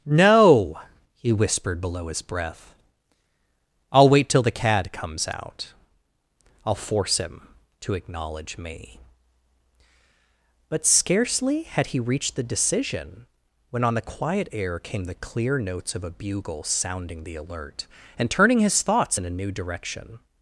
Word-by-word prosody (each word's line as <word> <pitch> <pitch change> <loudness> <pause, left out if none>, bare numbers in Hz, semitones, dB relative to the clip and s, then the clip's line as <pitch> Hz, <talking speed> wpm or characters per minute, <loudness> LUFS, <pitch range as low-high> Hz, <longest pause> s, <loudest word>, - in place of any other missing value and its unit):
"No!" 180 - +7 0.3
he 120 - -2
whispered 100 -4 0
below 90 -2 -7
his 80 - -6
breath. - - -9 1.2
"I'll 135 +1 +9
wait 140 -1 +5
till 140 - +5
the 120 -2 0
cad 105 -4 0
comes 80 -2 -5
out - - -10 0.9
I'll - - 0
force - - 0
him - - -10 0.3
to - - -5
acknowledge 80 -3 -9
me." 80 -6 -15 1.7
But 155 0 -1
scarcely 255 - +4
had 145 - -2
he 135 - -4
reached 125 +3 -2
the - - -3
decision, 120 - -2 0.4
when 120 0 -4
on 120 -1 +2
the 115 - -2
quiet 180 - -5
air 90 -5 -6
came 95 +2 -8
the 90 0 -10
clear 125 +4 -4
notes 90 -5 -6
of - - -9
a 90 - -9
bugle 100 +2 -9
sounding 90 -3 -3
the 85 0 -13
alert 75 -1 -11 0.3
and 120 - -2
turning 215 +6 +5
his 205 -3 +4
thoughts - - +1
in 100 - -5
a 90 0 -8
new 100 +2 -6
direction. 95 +4 -9
105 Hz, 145 wpm, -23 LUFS, 90-140 Hz, 1.7 s, I'll